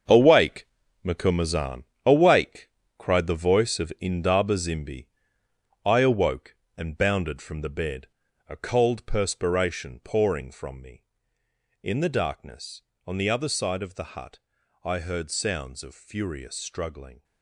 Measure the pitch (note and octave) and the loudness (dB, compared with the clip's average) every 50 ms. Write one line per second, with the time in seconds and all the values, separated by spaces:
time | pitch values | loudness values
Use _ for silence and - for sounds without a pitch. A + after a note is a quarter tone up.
0 | _ - G#2+ A#2+ C3 D#3 D#3+ B2+ F2 D#2 _ - - _ _ _ _ _ _ _ | _ 8 6 8 10 10 8 8 6 4 _ -12 -20 _ _ _ _ _ _ _
1 | _ F2+ E2+ - - F#2+ F2 E2+ E2+ D#2+ E2+ D#2+ C#2+ C2 C2 B1 - _ _ _ | _ -4 -4 0 0 0 2 2 0 0 -2 -4 -4 -4 -8 -12 -16 _ _ _
2 | _ B2 C#3+ D3+ E3+ F3+ D#3 G#2 C#2+ _ _ - - _ _ _ _ _ _ _ | _ 6 6 8 8 6 6 6 4 _ _ -20 -20 _ _ _ _ _ _ _
3 | - - F#2 F2+ E2+ E2+ E2+ D#2+ E2 F2 F#2+ G#2 A#2 A#2 - - E2+ D#2 - _ | -2 2 2 2 2 0 -4 0 2 4 4 4 4 0 -4 -6 -6 -8 -8 _
4 | - F#2 F2+ F2 E2 F#2 F#2 G2 G2+ G2+ G#2 F#2+ E2+ F2 E2 D#2 D2 C#2+ C2+ B1+ | -4 -4 -4 -2 0 2 2 2 2 0 -2 -2 -2 -4 -6 -6 -6 -10 -12 -14
5 | - _ _ _ _ _ _ _ _ _ _ _ _ _ _ _ _ G2+ A2 B2 | -16 _ _ _ _ _ _ _ _ _ _ _ _ _ _ _ _ 2 2 4
6 | C3 C3 A#2+ G2+ F2+ D2+ C2 C2 _ - _ _ _ _ _ - F2 E2 D2+ - | 4 2 2 2 2 0 0 -4 _ -20 _ _ _ _ _ -10 -8 -8 -2 0
7 | G2 G2+ G2+ F#2+ F2 D#2+ C#2 C2 - - D#2 D#2 D2 D2 C#2+ E2+ E2 D2+ C2+ C2 | 0 0 0 0 -2 -4 -8 -10 -10 -10 -10 -8 -8 -8 -6 -6 -6 -6 -6 -10
8 | - _ _ _ _ _ _ _ _ - C#2+ - - - A#2+ B2 A#2+ A#2+ B2 A2 | -14 _ _ _ _ _ _ _ _ -16 -14 -12 -8 -2 2 2 2 2 0 -4
9 | _ - - G#2 G2 F#2 - _ - F2 F2+ F2+ F#2 F2+ E2+ - - C#2 B1 - | _ -2 0 0 0 -2 -4 _ -2 0 0 0 0 -2 -4 -8 -12 -14 -16 -18
10 | _ - - A2 G#2+ G2+ E2+ C#2+ C2 C2 - - - C#2 C2 C2 B1+ C2 A#1+ _ | _ -2 0 2 2 2 0 -4 -6 -12 -14 -12 -12 -12 -12 -14 -18 -20 -20 _
11 | _ _ _ _ _ _ _ _ _ _ _ _ _ _ _ _ - G2 G2+ C3+ | _ _ _ _ _ _ _ _ _ _ _ _ _ _ _ _ -6 -4 -4 -2
12 | E3+ F3 C3+ A2+ F2 D2+ C2+ _ - C#2+ A#1+ - - - - - _ _ _ _ | -4 -2 -2 -2 -4 -4 -6 _ -16 -20 -18 -18 -18 -18 -18 -20 _ _ _ _
13 | _ - F2+ F#2+ G2 G#2 A2+ B2+ D3+ C#3+ - - - F#2 F#2 F#2 G2+ F2+ F2+ - | _ -8 -4 -2 -2 -2 -2 -2 -4 -6 -4 -4 -4 -4 -4 -6 -8 -10 -10 -14
14 | F2 - - - B1+ B1 - _ _ _ _ _ _ _ _ _ _ E2+ F2+ F2+ | -14 -12 -14 -16 -16 -16 -20 _ _ _ _ _ _ _ _ _ _ -6 -6 -6
15 | D#2+ F2+ F2+ F2 E2 D2+ - - - G#2+ F#2 D#2 C2+ C2 C2 - - C2+ - - | -4 -6 -6 -6 -6 -6 -8 -6 -4 -4 -4 -4 -8 -12 -14 -16 -16 -18 -20 -20
16 | _ - - G#2 G#2 F#2 D#2 C2+ B1+ A#1+ - - - - _ - E2 D#2+ D2+ C#2+ | _ -10 -8 -6 -6 -6 -6 -10 -12 -14 -14 -14 -14 -12 _ -8 -8 -8 -10 -14
17 | C2+ C2 B1 _ _ _ _ _ | -20 -20 -20 _ _ _ _ _